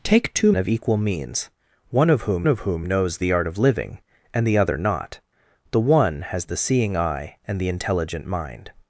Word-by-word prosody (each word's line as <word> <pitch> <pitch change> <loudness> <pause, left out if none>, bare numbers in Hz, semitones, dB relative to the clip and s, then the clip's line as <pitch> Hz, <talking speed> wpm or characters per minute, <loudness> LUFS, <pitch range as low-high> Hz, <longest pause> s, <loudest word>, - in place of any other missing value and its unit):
Take 225 +3 +3
two 215 -1 +5
of 95 - -1
equal 115 0 +1
means, 90 - -3 0.4
one 140 +7 +4
of 150 -8 +4
whom 95 -5 -1
of 140 -8 +2
whom 85 -3 -3
knows 95 -2 0
the 90 0 0
art 85 -2 +2
of 85 +4 -9
living, 135 +3 +1 0.3
and 115 -1 +1
the 105 -1 +3
other 100 -3 +2
not. - - -3 0.5
The 115 - +3
one 125 - +3
has - - -5
the - - -6
seeing 120 -7 +1
eye 85 -5 -3
and 100 -2 -4
the 90 - -2
intelligent 90 -2 -3
mind. 85 -10 -7
95 Hz, 195 wpm, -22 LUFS, 85-115 Hz, 0.5 s, two